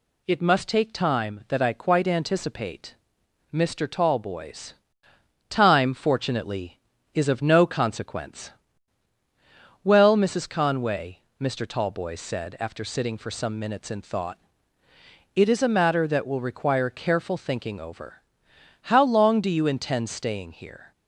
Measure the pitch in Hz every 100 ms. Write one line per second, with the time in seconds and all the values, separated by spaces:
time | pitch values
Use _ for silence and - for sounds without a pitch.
0 | _ _ - 180 170 190 - 220 220 -
1 | 175 127 107 104 - 131 123 113 - 175
2 | 185 170 - 190 147 - 101 - - _
3 | _ _ _ _ _ 151 165 - 151 -
4 | 165 131 104 85 78 - - - _ _
5 | _ _ _ _ _ - 202 151 131 131
6 | 156 127 - 117 90 98 87 _ _ _
7 | _ 160 143 127 147 165 175 - 117 -
8 | 107 95 71 - - _ _ _ _ _
9 | _ _ _ _ _ _ - _ 190 202
10 | 208 214 190 180 - 170 147 135 117 98
11 | 85 90 _ _ 135 - 113 123 101 95
12 | 85 85 - 98 85 - 113 - 107 -
13 | 120 110 113 - 117 110 107 101 - 104
14 | - 101 87 - _ _ _ _ _ _
15 | - - _ - 202 233 254 208 170 165
16 | 160 147 127 135 123 - 147 135 127 -
17 | - 170 - 180 - 123 113 101 80 85
18 | 71 - _ _ _ _ - _ - 240
19 | 277 220 214 226 196 165 151 135 - 127
20 | 113 - 120 104 87 - - - - _